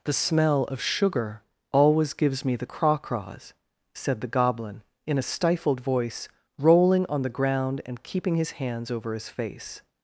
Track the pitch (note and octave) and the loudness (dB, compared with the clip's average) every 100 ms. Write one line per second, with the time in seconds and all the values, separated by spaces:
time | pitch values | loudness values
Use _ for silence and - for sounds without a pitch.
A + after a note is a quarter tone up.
0 | - C#3 - D#3 D#3 C#3+ C3 C3 - - | -2 -2 2 2 4 2 0 -4 -4 0
1 | G3 C#3 G#2+ A2 _ _ _ C#3 D3 D#3 | 0 0 -4 -8 _ _ _ 4 6 4
2 | D3+ - D3 C3+ C3+ A#2+ - - D#3 D3+ | 0 0 0 0 -2 -2 -6 0 0 0
3 | - A2+ G2 - - _ _ _ _ - | -2 -6 -6 -14 -18 _ _ _ _ -8
4 | - A#2 A2+ B2+ B2 A#2 A2 A#2 _ _ | -4 -4 -2 2 2 0 -8 -12 _ _
5 | - C#3 - - E3+ E3+ D#3 B2+ B2 B2+ | -2 -2 -2 0 0 2 0 -2 0 -2
6 | A#2 - - _ _ - D3 E3+ F3+ F#3 | -2 -8 -16 _ _ 0 6 8 6 4
7 | F#3 C#3+ C3 A#2+ C3+ C3+ C3 C3+ - B2 | 0 -2 -2 0 0 2 -2 -4 -8 -12
8 | - F#3 F3+ E3 D#3+ - B2+ A#2 A#2 A#2+ | -6 -4 0 0 -2 -4 -6 -4 -6 -6
9 | A2+ A2 - - A2+ G2 - - _ _ | -4 -6 -8 -6 -8 -8 -16 -16 _ _